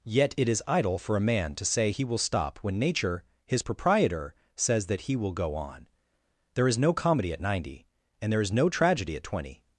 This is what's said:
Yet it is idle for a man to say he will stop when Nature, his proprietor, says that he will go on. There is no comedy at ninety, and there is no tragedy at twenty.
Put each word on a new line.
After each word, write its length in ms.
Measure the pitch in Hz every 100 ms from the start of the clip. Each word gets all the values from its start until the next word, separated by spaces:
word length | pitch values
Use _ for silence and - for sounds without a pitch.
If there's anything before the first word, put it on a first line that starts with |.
Yet 320 | - 113 143 -
it 120 | 117
is 140 | 110 -
idle 320 | 165 101 95
for 160 | - 104
a 40 |
man 340 | 107 113 80
to 100 | 71
say 260 | - - 107
he 160 | 101
will 140 | 131 117
stop 400 | - 110 71 -
when 180 | 104 98
Nature, 440 | 147 170 98 87 _ _
his 180 | _ 127
proprietor, 760 | - 117 175 208 135 82 73 _ _
says 320 | - - 113 90
that 140 | 98
he 140 | -
will 180 | 131 101
go 220 | 90 82
on. 320 | 76 71 64 62 _ _ _ _ _ _
There 120 | - 127
is 120 | 113
no 140 | 147
comedy 400 | 170 170 151 92
at 80 | 80
ninety, 440 | 95 98 71 67 _ _ _ _
and 100 | 107
there 100 | 110
is 120 | 101
no 160 | 110 175
tragedy 480 | - 170 165 90 76
at 60 |
twenty. 420 | - 95 71 64 _